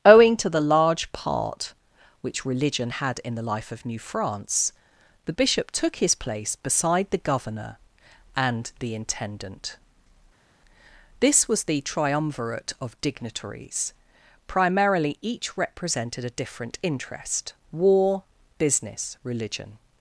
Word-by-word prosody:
Owing 230 +2 +12
to 195 - 0
the 160 -3 +2
large 160 +2 +4
part - - -4 0.5
which - - -5
religion 130 -2 0
had 130 0 -3
in 120 -1 -6
the 115 - -6
life 110 0 -5
of 115 - -11
New 115 -2 -6
France 220 - 0 0.5
the - - -4
bishop 370 - +2
took 330 -1 0
his 190 -5 +5
place 105 0 -4
beside 175 +8 +2
the 195 - 0
governor 125 -9 -4 0.6
and 120 -3 0
the 120 -4 -6
intendant. 105 -3 -7 1.5
This 275 +4 +8
was 220 -3 +2
the 150 -4 -1
triumvirate 145 -6 -2
of 125 -4 -10
dignitaries. 115 - -5 0.6
Primarily 185 -4 +3
each 230 -1 -5
represented 130 -9 -3
a 125 - -5
different 120 0 -8
interest 145 -9 -3 0.2
war, 195 +3 +4 0.3
business, 135 -10 +1
religion. 110 -3 -7
140 Hz, 120 wpm, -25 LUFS, 115-185 Hz, 1.5 s, Owing